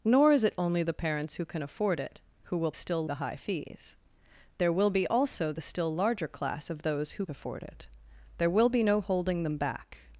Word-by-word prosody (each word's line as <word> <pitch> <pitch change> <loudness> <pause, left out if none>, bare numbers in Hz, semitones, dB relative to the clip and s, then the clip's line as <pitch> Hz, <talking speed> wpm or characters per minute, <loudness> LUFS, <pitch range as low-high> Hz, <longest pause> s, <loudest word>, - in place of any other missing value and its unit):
Nor 270 +7 +7
is 285 -5 +5
it 215 - +3
only 175 -1 +1
the 165 0 -1
parents 155 -1 -2
who 170 - -4
can 160 0 -6
afford 175 +4 -1
it - - -8 0.3
who 180 - -3
will 165 -2 0
still 165 -1 -1
the 145 -2 -4
high 145 0 -5
fees. - - -7 0.6
There 175 -1 +3
will 200 +4 +3
be 190 -1 +1
also 235 - +3
the 160 +2 -8
still 165 +2 -1
larger 190 -2 0
class 145 +4 -5
of 155 -2 -6
those 150 -1 -1
who 200 - -5
afford 140 - -8
it. - - -15 0.5
There 170 0 +3
will 225 +7 +5
be 240 -1 +2
no 210 -1 +4
holding 185 -3 -1
them 150 -1 -2
back. - - -5
170 Hz, 210 wpm, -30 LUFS, 155-205 Hz, 0.6 s, Nor